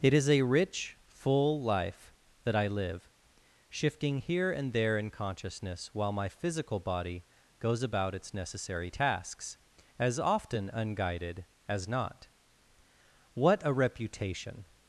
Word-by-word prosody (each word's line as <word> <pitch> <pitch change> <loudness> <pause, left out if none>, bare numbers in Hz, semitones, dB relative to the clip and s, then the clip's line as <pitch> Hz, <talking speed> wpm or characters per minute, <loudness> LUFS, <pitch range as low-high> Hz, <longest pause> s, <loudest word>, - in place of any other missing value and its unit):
It 135 +1 +8
is 150 -1 +7
a 140 -2 +8
rich, 140 +8 +3
full 140 +2 +3
life 100 -7 -1 0.3
that 115 - +1
I 105 -1 +4
live, 95 -4 -4 0.6
shifting 150 -2 0
here 175 +7 +1
and 140 -7 -2
there 110 -2 +3
in 105 0 -3
consciousness 95 -2 -7
while 105 -1 -1
my 100 -1 -2
physical 155 - -3
body 90 -1 -4 0.3
goes 115 +1 +1
about 95 -6 0
its 95 - -10
necessary 90 -2 -5
tasks, 90 - -1 0.4
as 120 0 +2
often 120 - +1
unguided 95 -5 -3 0.2
as 100 -1 -3
not. 125 -2 -3 1.1
(What 175 +10 +6
a 145 - +3
reputation 110 - -1
110 Hz, 130 wpm, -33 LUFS, 95-135 Hz, 1.1 s, It